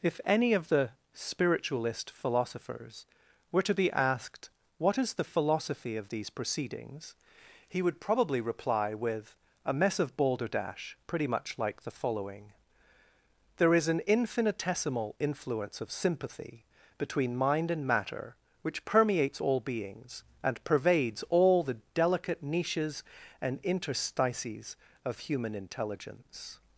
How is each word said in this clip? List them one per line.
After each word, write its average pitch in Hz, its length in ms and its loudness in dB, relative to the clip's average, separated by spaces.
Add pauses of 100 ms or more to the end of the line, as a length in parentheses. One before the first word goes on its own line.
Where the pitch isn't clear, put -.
If 170 220 0
any 226 280 4
of 175 180 0
the 139 220 4 (220)
"spiritualist" - 960 0
philosophers 120 960 -4 (440)
were 185 120 4
to 196 120 2
be 185 160 2
asked - 580 -2 (280)
what 185 200 2
is 262 180 -2
the 160 100 -2
philosophy 147 720 -2
of 104 100 -6
these 107 220 -6
proceedings, 127 880 -8 (500)
he 180 160 -2
would 175 160 2
probably 202 400 2
reply 110 560 0
with 110 400 -4 (300)
a 139 80 0
mess 175 260 2
of 131 160 -2
balderdash 120 800 -2 (140)
pretty 156 180 -2
much - 320 -4
like 107 220 -2
the 113 100 -8
following: 101 600 -6 (1040)
"There 170 180 6
is 160 140 4
an 165 180 2
infinitesimal 196 1120 0
influence 123 600 -4
of 113 100 -8
sympathy - 720 -4 (340)
between 131 380 0
mind 143 340 2
and 160 160 -2
matter, 113 520 -2 (260)
which - 220 -6
permeates 202 560 4
all 139 180 2
beings, 110 640 -8 (180)
and 127 220 -2
pervades 143 600 4
all 180 420 6
the 120 160 -4 (140)
delicate 175 460 2
niches 156 640 -2 (380)
and 135 240 -2
interstices 127 1120 -2 (260)
of 123 160 -4
human 117 380 -2
intelligence. - 1000 -8 (180)